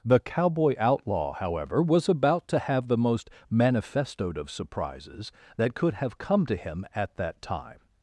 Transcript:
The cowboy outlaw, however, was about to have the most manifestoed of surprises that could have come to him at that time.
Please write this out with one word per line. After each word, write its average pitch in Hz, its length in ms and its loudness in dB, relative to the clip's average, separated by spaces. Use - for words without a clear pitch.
The 120 160 4
cowboy 160 600 2
outlaw, 101 540 0
however, 87 500 -2
was 170 260 4
about 156 400 2
to 147 100 0
have 131 280 0
the 120 100 2
most 117 320 0
manifestoed 117 840 0
of 73 140 -6
surprises 71 800 -8
that 113 200 0
could 170 200 0
have - 240 -6
come 196 280 0
to 107 80 0
him 87 300 -8
at 104 220 -6
that 85 240 -6
time. 82 380 -10